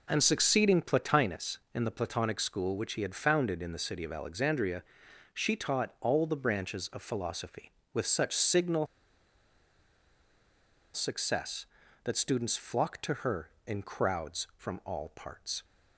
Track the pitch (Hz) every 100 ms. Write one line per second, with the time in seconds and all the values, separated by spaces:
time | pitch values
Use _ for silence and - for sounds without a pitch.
0 | - 151 - 156 - 214 208 180 - 131
1 | - 147 110 78 - - _ 120 113 -
2 | 120 120 113 107 - 101 92 98 113 -
3 | 98 92 147 156 120 87 87 82 - 85
4 | 80 78 - - 143 151 98 87 - -
5 | - - - - - 220 - 135 110 _
6 | 117 151 160 147 131 104 92 98 - -
7 | - 107 87 82 78 - - _ _ 117
8 | - - 131 - - 180 180 165 151 _
9 | _ _ _ _ _ _ _ _ _ _
10 | _ _ _ _ _ _ _ _ _ -
11 | - - - 90 - - - _ - _
12 | - 117 - 127 117 - - 117 160 -
13 | - 147 131 92 - _ - 101 - -
14 | 107 90 78 - - _ - 95 - 82
15 | 78 - - - - - - _ _